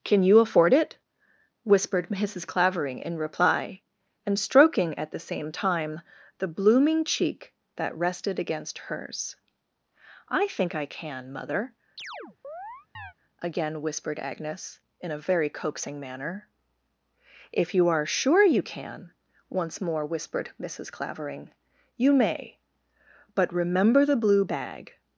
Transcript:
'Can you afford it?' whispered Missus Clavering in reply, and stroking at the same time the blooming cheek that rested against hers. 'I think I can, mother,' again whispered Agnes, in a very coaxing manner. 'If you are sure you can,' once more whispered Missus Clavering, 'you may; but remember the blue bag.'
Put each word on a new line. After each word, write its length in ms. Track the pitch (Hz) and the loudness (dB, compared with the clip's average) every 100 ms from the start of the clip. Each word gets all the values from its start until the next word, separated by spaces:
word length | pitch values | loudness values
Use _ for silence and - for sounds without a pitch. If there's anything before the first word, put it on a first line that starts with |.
'Can 200 | - 202 | 4 4
you 160 | 185 220 | 8 8
afford 340 | 220 190 170 | 8 6 6
it?' 240 | 277 - - _ _ _ _ _ _ | 6 4 -6 _ _ _ _ _ _
whispered 460 | 220 196 - 185 170 | 4 4 4 -2 -2
Missus 360 | 185 202 175 | -4 -4 -4
Clavering 540 | - 180 185 185 139 127 | -6 2 2 2 -4 -4
in 180 | - 170 | -6 -4
reply, 640 | 156 - 180 156 127 190 _ _ _ _ | -6 2 2 2 -4 -12 _ _ _ _
and 140 | - 202 | -4 -4
stroking 580 | - 262 320 320 170 - | 4 6 6 4 -2 -2
at 140 | 156 | -6
the 80 | 165 | -8
same 320 | - 160 156 | -8 -8 -8
time 500 | 160 196 175 156 156 _ - - _ | -4 -2 0 -4 -8 _ -20 -20 _
the 80 | 180 | -6
blooming 580 | 165 196 247 294 320 | 2 4 6 4 2
cheek 480 | 320 - 160 - - _ _ | -2 -2 -2 -4 -16 _ _
that 220 | - 151 156 | -6 -6 -2
rested 420 | 175 180 202 180 | -4 -2 -6 -6
against 500 | 175 156 151 - - | -6 -6 -8 -14 -10
hers. 460 | 156 - - - - _ _ _ _ _ _ - - _ | -10 -10 -10 -12 -14 _ _ _ _ _ _ -20 -20 _
'I 180 | 262 403 | -2 -2
think 260 | - 180 | -2 -2
I 120 | 160 | -2
can, 460 | 143 - 156 131 127 | -8 -10 -10 -10 -10
mother,' 420 | 139 - 143 262 _ _ - 855 762 285 _ 539 659 831 1047 1077 880 831 _ _ _ | -10 -4 -4 -4 _ _ -20 -14 -14 -16 _ -16 -14 -14 -18 _ -16 -16 _ _ _
again 400 | 175 170 156 156 | -8 -4 -6 -6
whispered 380 | 151 147 - 151 | -8 -6 -8 -8
Agnes, 600 | 139 - 151 180 - - _ _ | -8 -8 -10 -10 -14 -20 _ _
in 120 | 175 | -10
a 60 | 151 | -8
very 320 | 151 180 147 | -2 0 0
coaxing 500 | - 160 - - 147 | -4 -6 -6 -10 -10
manner. 480 | 135 127 143 196 _ _ _ _ _ _ _ _ _ - - | -12 -10 -8 -10 _ _ _ _ _ _ _ _ _ -20 -6
'If 220 | - 190 | -2 0
you 140 | 185 175 | 2 2
are 180 | 160 151 | 2 -2
sure 400 | - 262 359 403 | 0 4 6 6
you 160 | 233 | 4
can,' 500 | - - 139 123 170 _ _ _ _ | 0 -10 -10 -12 -16 _ _ _ _
once 320 | 185 165 - | -4 -4 -4
more 260 | 175 160 151 | -4 -2 -2
whispered 440 | 160 - - - - | -6 -4 -6 -8 -10
Missus 320 | 170 - - | -10 -10 -14
Clavering, 640 | - - - 147 143 147 _ _ _ _ - | -10 -10 -8 -8 -10 -14 _ _ _ _ 0
'you 160 | 262 | 4
may; 480 | 277 202 - - _ _ _ _ _ _ _ _ | 4 4 0 -10 _ _ _ _ _ _ _ _
but 200 | - 180 | 0 0
remember 500 | 175 175 180 208 262 | 0 0 2 4 4
the 140 | 285 262 | 4 2
blue 260 | 214 202 | 4 4
bag.' 480 | 185 147 117 71 - _ _ | 2 -4 -6 -12 -16 _ _